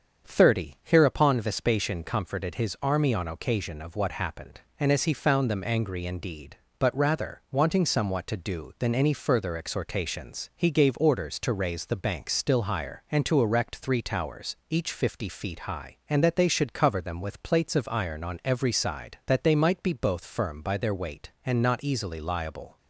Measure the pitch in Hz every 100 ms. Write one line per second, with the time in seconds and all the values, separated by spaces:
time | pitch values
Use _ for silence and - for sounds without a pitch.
0 | _ _ - - 175 101 76 - - 165
1 | 143 - 147 127 104 - - 110 - 90
2 | 82 113 92 95 90 - 110 - 135 151
3 | 147 104 82 82 - 110 - 78 80 104
4 | 98 - 87 - - - _ _ 139 143
5 | - 143 151 139 127 101 98 117 101 90
6 | 87 90 87 78 67 - _ _ 131 131
7 | 143 156 - - _ 131 160 190 170 127
8 | 101 92 - 101 92 85 67 - 117 117
9 | 147 147 - 120 92 82 - 98 82 101
10 | 82 - 69 - - _ 170 147 139 123
11 | 156 117 76 - - 98 90 85 - 104
12 | 107 90 - - - 127 101 90 76 -
13 | _ 151 139 151 110 117 117 - - 127
14 | - 95 76 - - - _ 160 - -
15 | 117 - 98 - 101 82 - 80 64 -
16 | _ 147 165 - 180 - 135 - 147 98
17 | 87 85 98 - - 165 160 151 - 113
18 | 90 78 85 87 135 127 131 - 92 71
19 | 58 - - 131 165 151 160 185 190 147
20 | 110 90 - - 92 76 78 98 110 95
21 | 85 147 - _ - 123 123 123 143 127
22 | 101 80 80 87 80 71 - _